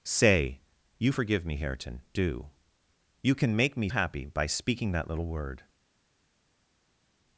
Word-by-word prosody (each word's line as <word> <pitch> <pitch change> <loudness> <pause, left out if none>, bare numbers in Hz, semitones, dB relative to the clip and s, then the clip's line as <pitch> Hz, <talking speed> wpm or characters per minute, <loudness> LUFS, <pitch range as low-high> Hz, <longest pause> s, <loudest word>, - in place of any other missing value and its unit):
"Say 70 -9 +5 0.4
you 125 +4 +3
forgive 110 - +1
me, 75 -3 -4
Hareton, 65 -3 -7
do. 85 -5 -2 0.7
You 135 +3 +4
can 130 -5 +1
make 130 +5 +3
me 105 -5 0
happy 70 -7 -1
by 75 +1 -2
speaking 115 +7 -1
that 85 -4 -2
little 85 +1 -4
word." 75 -6 -7
85 Hz, 130 wpm, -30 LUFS, 75-115 Hz, 0.7 s, Say